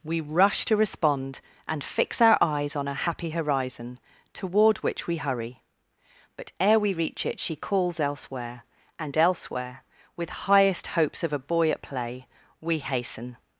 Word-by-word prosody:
We 165 +1 -2
rush 165 +6 +4
to 215 - +3
respond 145 -10 0 0.3
and 155 -3 -3
fix - - -1
our 225 -1 +7
eyes 145 -1 +1
on 140 0 -2
a 140 +5 -2
happy 170 0 -3
horizon, 130 -6 -3 0.4
toward 210 +3 +3
which - - -3
we 170 - -1
hurry; 125 -6 -5 0.7
but - - -11
ere 210 +4 +6
we 210 -2 +1
reach 165 -3 -2
it - - -4
she 160 - -1
calls 180 0 -1
elsewhere, 130 -5 -4 0.3
and 150 -3 -6
elsewhere, 130 -7 0 0.3
with 170 -1 -7
highest 195 -2 +4
hopes 160 -1 0
of 165 - -2
a 145 - 0
boy 160 +4 +1
at - - -2
play, 125 -1 -7 0.3
we 160 -1 -1
hasten. 125 -2 -5
155 Hz, 160 wpm, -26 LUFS, 135-175 Hz, 0.7 s, our